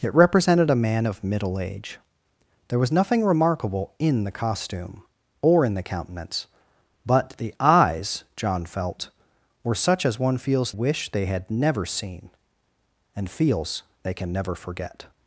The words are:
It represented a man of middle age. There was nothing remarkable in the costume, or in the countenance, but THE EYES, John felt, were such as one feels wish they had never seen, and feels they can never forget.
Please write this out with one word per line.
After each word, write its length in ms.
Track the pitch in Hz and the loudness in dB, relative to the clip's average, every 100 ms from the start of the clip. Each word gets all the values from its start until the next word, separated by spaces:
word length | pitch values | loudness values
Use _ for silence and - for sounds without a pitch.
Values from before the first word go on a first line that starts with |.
It 140 | 113 | 2
represented 560 | 123 175 190 180 175 160 | 6 6 6 4 4 4
a 40 | |
man 300 | 123 113 110 | 4 2 2
of 180 | 113 101 | 0 -2
middle 360 | 98 104 101 95 | -2 -2 -2 -4
age. 400 | 92 98 - - _ _ _ _ _ _ _ | -6 -8 -14 -18 _ _ _ _ _ _ _
There 100 | 123 | 0
was 120 | 123 | 2
nothing 320 | 160 196 233 | 2 2 2
remarkable 720 | 214 160 160 160 101 95 98 _ | 2 4 2 2 -2 -4 -6 _
in 240 | 156 123 | 0 2
the 80 | 101 | -2
costume, 720 | - 113 101 - 92 85 - _ _ _ _ | -2 -4 -4 -6 -8 -10 -14 _ _ _ _
or 200 | 151 170 | 4 4
in 120 | 123 | 4
the 80 | 98 | -2
countenance, 640 | - 90 82 87 85 - - _ _ _ _ _ | -4 -6 -6 -12 -10 -10 -10 _ _ _ _ _
but 300 | - 131 - - | 0 0 0 -10
THE 160 | 113 - | -10 0
EYES, 640 | 139 175 104 82 98 - _ | 4 6 4 0 -6 -10 _
John 300 | - 107 90 | -6 -2 -2
felt, 460 | 85 95 90 - - _ _ _ _ _ | -4 -6 -6 -6 -16 _ _ _ _ _
were 120 | 117 | -4
such 280 | 117 - 180 | -2 0 0
as 140 | 139 113 | 0 0
one 220 | 131 127 | -2 -2
feels 340 | - 135 123 | -2 -2 -2
wish 400 | 101 123 151 - | -2 -4 -4 -4
they 140 | 104 | -4
had 260 | 95 92 92 | -2 -4 -4
never 340 | 110 151 123 | -2 0 0
seen, 440 | 87 - 98 90 - _ _ _ _ _ _ _ _ | -4 -6 -10 -14 -18 _ _ _ _ _ _ _ _
and 160 | - 95 | -8 -8
feels 540 | - 160 92 76 - _ _ | 0 0 0 -4 -10 _ _
they 100 | 92 | -8
can 180 | 92 90 | -6 -4
never 240 | 92 92 | -4 -4
forget. 520 | 87 - 90 87 - - _ | -6 -8 -8 -10 -12 -20 _